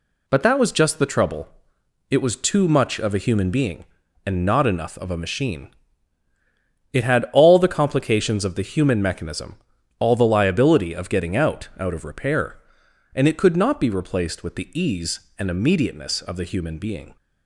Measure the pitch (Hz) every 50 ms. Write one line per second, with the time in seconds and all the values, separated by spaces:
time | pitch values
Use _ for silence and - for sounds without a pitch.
0 | _ _ _ _ _ _ - 139 - 226 262 285 247 175 - - 156 151 - -
1 | 139 - - 120 101 78 76 76 73 - _ - _ _ _ _ _ _ _ _
2 | _ _ 135 135 127 123 - - - - - 202 190 165 151 139 120 - - -
3 | - 104 101 98 - - 113 104 95 92 90 131 139 101 80 - - _ _ _
4 | _ _ _ _ _ 101 95 90 90 95 110 139 143 117 95 85 78 - - -
5 | - 92 90 85 82 - - - 139 127 85 69 65 - _ _ _ _ _ _
6 | _ _ _ _ _ _ _ _ _ _ _ _ _ _ _ _ _ _ - 131
7 | 113 127 127 120 - - - 139 151 170 180 180 180 175 - - 147 143 - 139
8 | - - 113 107 - - 110 101 95 95 87 - 92 - - 156 151 139 123 104
9 | 98 95 87 - 87 80 78 - - - - _ _ _ _ _ _ _ _ _
10 | 113 117 120 117 120 110 110 104 101 95 92 98 127 156 165 143 92 85 82 85
11 | 90 - 104 98 87 85 90 123 156 131 - - - - - - 95 90 87 78
12 | - 76 73 - - 139 147 135 82 - - - _ _ _ _ _ _ _ _
13 | _ _ - - 135 156 156 - - 185 165 175 196 262 294 - - 120 98 92
14 | 90 - - 92 87 82 - - - 85 - - 92 - - 151 185 156 101 85
15 | 82 78 - - _ _ _ - 98 95 87 90 107 151 196 170 123 87 - 76
16 | 67 - - - - - 90 90 90 85 - 92 82 82 80 78 92 110 101 73
17 | 69 71 - _ _ _ _ _ _